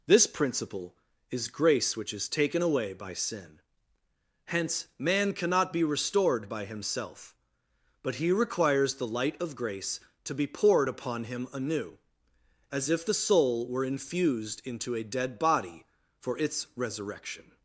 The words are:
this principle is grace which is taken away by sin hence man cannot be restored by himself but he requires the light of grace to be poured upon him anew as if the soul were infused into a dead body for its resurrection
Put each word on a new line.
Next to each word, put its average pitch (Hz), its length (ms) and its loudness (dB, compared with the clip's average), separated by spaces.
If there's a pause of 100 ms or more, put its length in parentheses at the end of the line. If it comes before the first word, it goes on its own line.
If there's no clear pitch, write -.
this 214 200 8
principle 107 680 -4 (340)
is 123 180 -6
grace 143 480 4
which 107 180 -6
is 101 140 -6
taken 156 340 0
away 131 320 0
by 95 200 -10
sin 85 460 -8 (880)
hence 170 420 -2 (100)
man 196 360 0
cannot 180 380 2
be 170 120 2
restored 147 680 2
by 104 160 -4
himself 104 680 -8 (680)
but 127 120 -2
he 160 160 0
requires 156 640 4
the 123 120 -4
light 123 340 -2
of 156 140 -4
grace 110 460 -6 (240)
to - 100 -6
be 143 140 0
poured 165 420 4
upon 120 360 -4
him 123 280 -6
anew 135 460 -4 (720)
as 139 200 -4
if 165 160 0
the 214 100 0
soul 127 520 4
were 127 180 -2
infused 131 840 -2
into 120 280 -6
a 113 80 -2
dead 127 360 -4
body 113 480 0 (340)
for 123 180 -4
its 147 280 -2 (100)
resurrection 101 760 -8 (120)